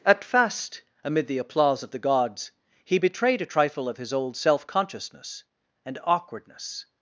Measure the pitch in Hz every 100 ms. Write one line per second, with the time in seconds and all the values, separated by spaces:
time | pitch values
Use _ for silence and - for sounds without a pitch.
0 | 196 202 - 247 226 - - - _ _
1 | 143 156 131 131 120 156 147 131 123 123
2 | 135 135 120 101 - _ _ _ _ 180
3 | 180 - 247 254 165 156 147 147 127 117
4 | 120 135 131 120 160 147 - 190 196 107
5 | - - - - _ _ _ _ 131 131
6 | - 175 - 110 _ - - - - _